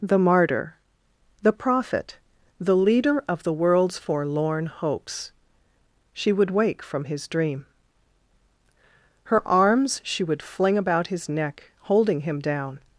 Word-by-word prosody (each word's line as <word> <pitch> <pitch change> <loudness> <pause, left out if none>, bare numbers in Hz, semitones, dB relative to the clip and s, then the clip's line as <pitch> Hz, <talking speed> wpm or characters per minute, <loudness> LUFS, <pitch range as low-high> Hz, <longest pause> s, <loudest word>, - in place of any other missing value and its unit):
The 195 -1 +3
martyr, 180 -2 +3 0.7
the 215 0 +5
prophet, 255 +3 -2 0.4
the 190 +1 +2
leader 250 +9 +3
of 175 -2 -4
the 170 - -1
world's 175 +3 +2
forlorn 155 +1 -2
hopes, - - -6 0.8
she 210 - 0
would 200 -1 +2
wake 205 -1 0
from 140 -2 -6
his 145 0 -7
dream. 155 -4 -3 1.6
Her 220 -2 +1
arms 215 +9 +4
she 195 - -2
would 155 -4 -3
fling 195 +2 0
about 175 -4 +1
his 180 -4 -6
neck 150 -1 -5
holding 210 -5 +2
him 150 -2 -4
down. 140 -2 -4
180 Hz, 130 wpm, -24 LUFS, 155-205 Hz, 1.6 s, the